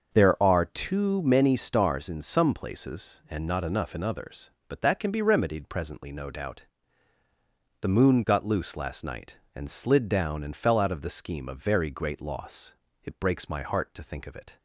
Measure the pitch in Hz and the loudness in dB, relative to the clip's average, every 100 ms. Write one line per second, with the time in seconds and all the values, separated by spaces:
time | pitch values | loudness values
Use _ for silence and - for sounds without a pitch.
0 | _ 110 98 - 98 87 85 - - 196 | _ 6 6 6 6 4 2 -4 -4 -2
1 | 202 196 151 127 135 127 - 117 92 69 | 0 0 4 4 6 2 0 2 2 0
2 | 78 80 - - 165 - 60 - - 73 | -4 -6 0 2 2 0 -6 -8 -8 -8
3 | - - _ 78 80 90 85 104 85 82 | -8 -12 _ -6 -2 -2 -2 -2 -4 -4
4 | 101 80 - - - _ _ - 139 190 | -6 -6 -10 -10 -12 _ _ -2 0 0
5 | 196 214 214 196 82 78 71 92 80 73 | -2 0 2 2 2 -4 -6 -6 -6 -8
6 | 71 71 71 71 69 - _ _ _ _ | -10 -8 -8 -8 -10 -10 _ _ _ _
7 | _ _ _ _ _ _ _ _ 98 101 | _ _ _ _ _ _ _ _ 0 6
8 | 135 127 110 101 104 104 80 78 69 - | 6 6 4 0 2 -2 -2 -6 -6 -6
9 | 76 57 50 - _ - 71 - 120 139 | -8 -10 -14 -20 _ -10 -6 -4 2 2
10 | 107 95 80 76 73 - 117 113 98 82 | 4 0 0 -4 -6 -2 2 2 2 -2
11 | 80 - - 78 64 65 - 104 78 67 | -4 -4 -4 -6 -6 -6 0 0 0 -4
12 | 76 73 73 67 - - - _ _ _ | -6 -6 -8 -8 -8 -12 -12 _ _ _
13 | - - 92 90 - 76 65 98 - - | -14 -2 -2 -2 -4 -6 -2 -4 -4 -10
14 | - 76 71 - - - | -10 -10 -10 -16 -20 -20